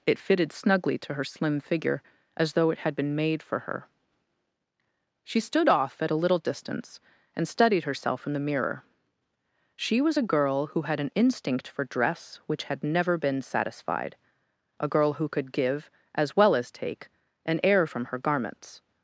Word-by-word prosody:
It 445 -2 +4
fitted 185 -5 +2
snugly 195 -5 +2
to - - -8
her 140 -2 -3
slim 150 +1 -2
figure 155 -1 -1 0.4
as 160 -2 +1
though 165 0 +4
it - - -6
had 155 -2 -2
been 145 +1 -1
made 155 +1 0
for - - -3
her. - - -8 1.4
She 230 - 0
stood 265 +10 +3
off 135 +3 +3
at 160 0 0
a 155 0 +1
little 180 0 +4
distance 160 - -6 0.4
and 165 +1 -1
studied 210 -3 +4
herself 135 -2 -3
in 145 - -3
the 145 - -2
mirror. 145 -1 -2 0.9
She 225 +4 +1
was 315 +1 +2
a 295 - +2
girl 145 -6 +2
who 165 +1 -2
had 150 -1 -2
an 140 - -3
instinct 215 - +1
for 140 - -4
dress 125 +6 -2
which 155 0 -3
had 140 - -6
never 175 +3 +2
been 140 -4 -1
satisfied; - - -4 0.6
a 150 - -1
girl 150 -1 +3
who 155 +1 -2
could 140 -4 -4
give, 140 +2 -1 0.2
as 150 0 -1
well 210 +1 +8
as 120 0 -1
take, - - -8 0.4
an 160 0 0
air 190 -3 +6
from 125 -5 -6
her 125 - -6
garments. 135 -6 -3
155 Hz, 180 wpm, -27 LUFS, 140-175 Hz, 1.4 s, well